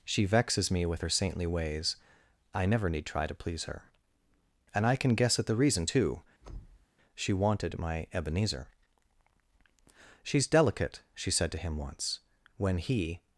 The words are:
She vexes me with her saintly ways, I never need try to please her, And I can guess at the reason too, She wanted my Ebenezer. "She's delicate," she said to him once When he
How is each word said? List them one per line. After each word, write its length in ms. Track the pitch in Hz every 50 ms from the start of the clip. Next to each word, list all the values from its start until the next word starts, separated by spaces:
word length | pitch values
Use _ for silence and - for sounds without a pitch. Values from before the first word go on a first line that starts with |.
| _
She 220 | - - - 104
vexes 460 | 90 107 113 117 - - 104 92 -
me 140 | 95 90 87
with 180 | 85 85 80
her 80 | 90 82
saintly 380 | - - 101 90 - - 90
ways, 500 | 87 87 85 80 78 76 78 85 - - - _ _ - _ _ _ _ _ _ _ -
I 120 | 104 92
never 240 | 95 113 117 101 87
need 160 | 80 76 76
try 220 | - - 78 76
to 80 | 73 -
please 300 | - - - 85 80 -
her, 260 | - - - - _ _ _ _ _ _ _ _ _ _ _ _ _ _ _ _ _ -
And 140 | 101 107
I 80 | 120 135
can 200 | - - 131 117
guess 240 | 104 120 117 - -
at 80 | 110
the 80 | - 113
reason 320 | 107 139 147 - 87 82
too, 360 | - - 139 104 73 60 55 - _ _ _ _ - - - - - - - _ _ _ _ _ _ _
She 180 | - - -
wanted 460 | 101 92 98 104 107 98 - 82 - -
my 280 | 85 82 82 82 - -
Ebenezer. 560 | - 92 76 76 78 92 110 98 - 65 65 - _ _ _ _ _ _ _ _ _ _ _ _ _ _ _ _ _ _ _ _ _ _ _ - _ - - - - _
"She's 240 | _ - - 143 131
delicate," 540 | - - 160 160 113 - - - - - - _ _ _
she 160 | - - 95
said 200 | - - 90 80
to 60 | 85 80
him 180 | 87 82 76
once 440 | 73 71 69 - - - - - - _ _ _ _ _ - _
When 220 | - 101 98 92 87
he 420 | - - 131 113 87 80 85 - _ _ _